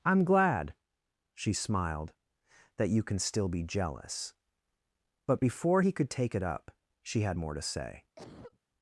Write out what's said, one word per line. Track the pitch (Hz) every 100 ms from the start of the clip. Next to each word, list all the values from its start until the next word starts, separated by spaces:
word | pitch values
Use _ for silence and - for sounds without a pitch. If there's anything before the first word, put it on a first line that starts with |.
"I'm | 170 190
glad," | 160 190 190 107 73 - _ _ _ _ _
she | - 110
smiled, | 98 - 101 85 76 78 _ _ _ _ _ _ -
"that | 104
you | 110
can | - 98
still | - 110 95
be | 87
jealous." | 85 101 87 60 - - - _ _ _ _ _ _ _ _ _ -
But | 127
before | 131 - 170 185
he | 190
could | - 139
take | - 123
it | 104
up | 90 73 - _ _ _
she | - 117
had | 104 90
more | 80
to | 73
say. | - - 60 - _ - - - - _ _ _